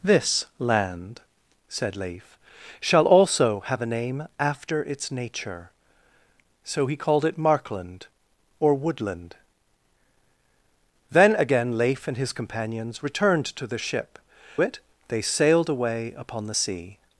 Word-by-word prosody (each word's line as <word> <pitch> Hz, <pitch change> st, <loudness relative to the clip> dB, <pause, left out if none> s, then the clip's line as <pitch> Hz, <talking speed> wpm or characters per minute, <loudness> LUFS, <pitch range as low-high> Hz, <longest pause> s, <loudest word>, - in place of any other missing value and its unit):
"This 205 Hz, +2 st, +4 dB
land," 105 Hz, -3 st, -2 dB, 0.5 s
said 100 Hz, -, -4 dB
Leif, 90 Hz, -2 st, -11 dB, 0.4 s
"shall 160 Hz, -3 st, +5 dB
also 175 Hz, -, +6 dB
have 130 Hz, -2 st, -3 dB
a -, -, -2 dB
name 120 Hz, +6 st, -5 dB
after 145 Hz, +2 st, -1 dB
its 145 Hz, 0 st, -6 dB
nature." 110 Hz, -9 st, -8 dB, 0.9 s
So 140 Hz, -2 st, -2 dB
he 150 Hz, -, -3 dB
called 150 Hz, 0 st, +1 dB
it 160 Hz, -, -1 dB
Markland 105 Hz, -, -1 dB, 0.5 s
or 150 Hz, -1 st, +5 dB
Woodland. 110 Hz, -, -5 dB, 1.8 s
Then 200 Hz, +7 st, +8 dB
again 125 Hz, -, +1 dB
Leif 125 Hz, +3 st, 0 dB
and 130 Hz, -, -4 dB
his 130 Hz, -3 st, -3 dB
companions 115 Hz, 0 st, -7 dB
returned 165 Hz, +1 st, +2 dB
to -, -, -7 dB
the -, -, -6 dB
ship, -, -, -5 dB, 0.4 s
it -, -, 0 dB, 0.3 s
they 115 Hz, -2 st, -2 dB
sailed 160 Hz, -, +4 dB
away 115 Hz, -4 st, -3 dB
upon 110 Hz, -2 st, -9 dB
the 110 Hz, -, -8 dB
sea. 95 Hz, -2 st, -2 dB
120 Hz, 125 wpm, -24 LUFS, 110-150 Hz, 1.8 s, Then